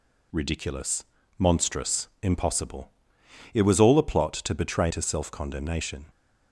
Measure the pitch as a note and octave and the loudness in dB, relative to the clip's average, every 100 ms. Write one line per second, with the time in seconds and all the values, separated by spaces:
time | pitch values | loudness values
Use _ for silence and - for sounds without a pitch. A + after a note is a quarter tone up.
0 | _ _ _ E2 C#2 D#2+ - C#2 - - | _ _ _ -6 -4 -4 -6 -8 -6 -8
1 | - _ _ - F2+ E2 - D2 - - | -8 _ _ 0 2 4 0 -4 -4 -6
2 | - _ G2 F2 E2+ - - C#2 C2+ _ | -6 _ -2 0 0 -2 -6 -12 -16 _
3 | _ _ _ - - A#2+ G2+ F#2+ A2 D3 | _ _ _ -20 -6 2 4 8 8 6
4 | D3+ F2 D2 - - D2+ E2+ - E2+ E2+ | 4 0 -2 -4 -6 -4 -2 0 0 -2
5 | - D#2 D2+ - C#2+ C2+ D2 E2 - C#2+ | -4 -4 -6 -8 -8 -6 -4 -4 -6 -10
6 | D2 _ _ _ _ | -16 _ _ _ _